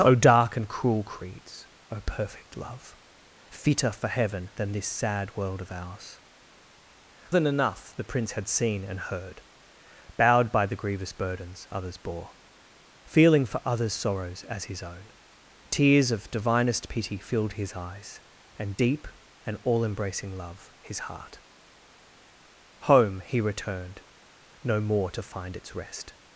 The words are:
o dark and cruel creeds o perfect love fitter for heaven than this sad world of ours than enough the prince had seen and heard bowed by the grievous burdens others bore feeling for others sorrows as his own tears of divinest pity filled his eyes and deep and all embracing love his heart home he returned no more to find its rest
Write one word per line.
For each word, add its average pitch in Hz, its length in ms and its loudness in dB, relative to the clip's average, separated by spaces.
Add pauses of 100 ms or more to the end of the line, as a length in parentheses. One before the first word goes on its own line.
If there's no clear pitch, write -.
o 127 140 10
dark 120 420 8
and 110 100 -4
cruel 110 360 0
creeds - 640 -14 (240)
o 104 100 -8
perfect - 560 -6
love 120 400 -14 (540)
fitter 139 400 0
for - 160 -6
heaven 101 480 -2
than 101 160 -4
this 101 160 -4
sad 104 500 -4
world 95 240 -4
of 92 100 -12
ours 90 500 -14 (1120)
than 165 160 4
enough 139 480 0
the 113 80 -6
prince 113 280 -2
had 101 140 -6
seen 104 380 0
and 98 160 -8
heard 92 420 -8 (760)
bowed 120 360 6
by 104 140 4
the 98 100 -4
grievous 98 360 -4
burdens 92 600 -8
others 92 260 -8
bore 85 360 -10 (680)
feeling 156 420 6
for - 200 -6
others 117 280 -2
sorrows 92 500 -4
as 110 220 -10
his 92 180 -10
own 87 280 -16 (600)
tears 139 400 6
of 104 180 -4
divinest 120 580 2
pity 107 300 -6
filled 107 360 -2
his 101 200 -6
eyes 92 460 -12 (360)
and 101 220 -6
deep 131 320 0 (380)
and 107 180 -4
all 117 220 2
embracing 98 500 -4
love 90 460 -14
his - 180 -10
heart - 400 -12 (1400)
home 107 440 6
he 123 160 -2
returned 95 640 -4 (600)
no 107 200 0
more 104 300 0
to - 100 -8
find 92 340 -10
its - 180 -14
rest - 400 -12 (220)